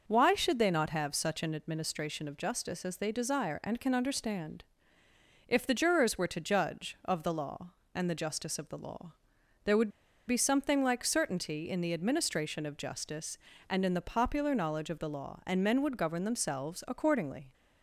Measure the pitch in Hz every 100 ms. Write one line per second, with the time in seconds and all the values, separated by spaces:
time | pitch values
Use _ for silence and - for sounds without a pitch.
0 | - 220 302 392 - 254 208 160 151 156
1 | 147 - 160 - 160 156 - 160 160 -
2 | 151 - 147 143 180 240 - 175 185 185
3 | 202 226 240 277 190 147 - 233 269 254
4 | 254 269 226 202 160 175 - _ _ _
5 | _ _ _ _ - 240 - 240 330 349
6 | 226 - 175 - 151 202 160 - - -
7 | - 180 170 160 139 - 175 _ _ -
8 | 180 160 156 - 160 - 147 151 - -
9 | 160 _ _ _ _ _ - 214 220 -
10 | _ _ - 240 - 277 - 285 262 247
11 | - 311 320 180 - 151 165 185 170 165
12 | 190 311 - 165 151 - 151 147 131 123
13 | - 151 - - - - - 190 190 175
14 | - 233 247 294 294 262 160 156 156 156
15 | 156 143 135 - - 185 202 254 294 240
16 | 165 170 196 233 - 135 143 175 - 254
17 | 311 277 147 - 139 _ _ _